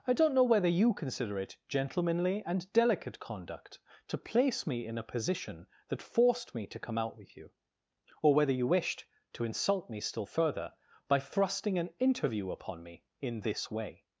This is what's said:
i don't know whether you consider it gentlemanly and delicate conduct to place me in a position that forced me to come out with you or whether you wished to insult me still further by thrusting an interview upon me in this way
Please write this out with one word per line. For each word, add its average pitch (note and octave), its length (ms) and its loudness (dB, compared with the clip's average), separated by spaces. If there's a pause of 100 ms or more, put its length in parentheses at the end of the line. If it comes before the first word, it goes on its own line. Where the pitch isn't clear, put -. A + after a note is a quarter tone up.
i B3+ 60 4
don't D4 200 4
know C4 100 6
whether A3 240 6
you F#3 260 4
consider A2+ 440 -2
it G2 200 -4 (100)
gentlemanly F3 800 0
and F3+ 280 -4
delicate A3+ 460 2
conduct - 600 -10 (280)
to - 100 -4
place - 480 0
me A#2+ 200 -2
in A2+ 120 -6
a B2+ 60 -4
position A2 640 -4 (220)
that C#3+ 120 -4
forced - 540 2
me A2 120 -4
to - 120 -10
come A2+ 180 -4
out A2+ 200 -4
with G2+ 200 -18
you D#2 140 -16 (720)
or D3 120 8
whether C#3+ 180 4
you B2+ 160 2
wished - 380 0 (280)
to - 100 -4
insult F3 460 -2
me G#2+ 100 -6
still G#2 260 -4
further A2+ 480 -2 (340)
by C#3 120 4
thrusting F#3+ 580 -2
an F3 120 -2 (100)
interview A#2+ 520 0
upon E2+ 320 -8
me E2+ 200 -16 (160)
in A#2 220 -4
this G#2 280 -4
way G#2+ 360 -6 (140)